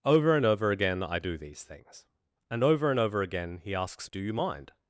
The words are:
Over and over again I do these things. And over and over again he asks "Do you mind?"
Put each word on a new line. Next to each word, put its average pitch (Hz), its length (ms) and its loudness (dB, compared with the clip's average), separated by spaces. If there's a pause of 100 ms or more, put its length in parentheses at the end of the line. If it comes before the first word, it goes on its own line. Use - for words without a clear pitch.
Over 156 320 4
and 139 100 2
over 107 260 4
again 95 320 0
I 85 160 -4
do 85 180 -4
these 76 260 -14
things. - 440 -20 (420)
And 117 140 0
over 147 260 4
and 131 100 2
over 104 220 2
again 87 420 -4
he 98 120 -6
asks - 360 -6
"Do 95 80 -8
you 101 120 -4
mind?" 110 400 -6 (180)